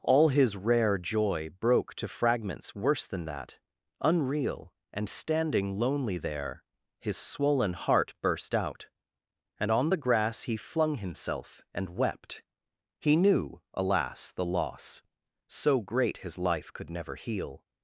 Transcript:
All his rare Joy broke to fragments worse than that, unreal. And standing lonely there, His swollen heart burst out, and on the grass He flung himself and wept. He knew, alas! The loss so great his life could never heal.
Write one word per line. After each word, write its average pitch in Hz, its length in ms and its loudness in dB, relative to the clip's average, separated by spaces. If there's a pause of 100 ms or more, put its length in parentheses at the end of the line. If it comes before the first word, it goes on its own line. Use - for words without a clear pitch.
All 147 260 6
his 127 280 4
rare 107 400 4
Joy 90 520 0 (100)
broke 120 360 2
to - 120 -4
fragments 117 680 -2
worse 127 320 0
than 87 200 -4
that, 73 340 -8 (420)
unreal. 135 720 0 (200)
And 107 140 -2
standing 117 720 0
lonely 123 380 0
there, 76 480 -6 (340)
His 101 160 -4
swollen 139 560 0
heart 90 500 2
burst 87 320 0
out, 95 360 -4 (680)
and 107 140 0
on 135 200 2
the 165 140 0
grass 113 400 2
He 113 140 -4
flung 156 380 -2
himself 87 680 -6 (140)
and 92 160 -4
wept. 101 500 -4 (580)
He 151 160 4
knew, 160 460 2 (140)
alas! 95 560 0
The 90 140 -2
loss 87 580 -2 (440)
so 135 340 0
great 110 440 -2
his 90 140 -6
life 87 340 -2
could 78 160 -10
never 82 240 -6
heal. 80 520 -6 (180)